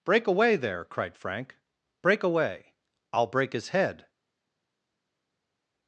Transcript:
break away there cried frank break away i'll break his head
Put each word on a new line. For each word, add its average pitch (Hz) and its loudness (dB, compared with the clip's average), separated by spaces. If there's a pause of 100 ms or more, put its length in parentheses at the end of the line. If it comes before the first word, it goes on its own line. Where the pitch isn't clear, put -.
break 220 2
away 214 4
there 101 -4
cried 92 -6
frank 104 -8 (460)
break 208 2
away 160 -2 (400)
i'll 117 2
break 131 -2
his 117 -6
head 135 -2 (1800)